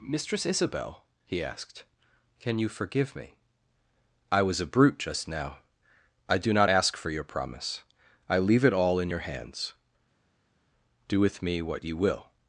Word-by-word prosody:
"Mistress 155 +7 -3
Isabel," 180 -2 -2 0.2
he - - -3
asked, - - -10 0.6
"can 115 -1 -2
you 110 -1 0
forgive 135 +5 -3
me? - - -14 1.0
I 100 +1 +5
was 95 -2 +1
a 90 - -2
brute 135 +7 +6
just - - -4
now. 75 -3 -7 0.7
I 90 - +3
do 110 +4 +1
not 100 -2 +6
ask 95 0 +5
for - - -6
your 75 -1 -5
promise. 65 -1 -6 0.5
I 90 - +3
leave 110 +8 +4
it 130 - +8
all 90 -1 +3
in 90 -1 -3
your 85 0 -3
hands. 65 -6 -7 1.3
Do 100 - +1
with 100 -1 +2
me 85 -2 -2
what 80 - -5
you 80 0 -6
will. - - -1
95 Hz, 165 wpm, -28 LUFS, 85-115 Hz, 1.3 s, it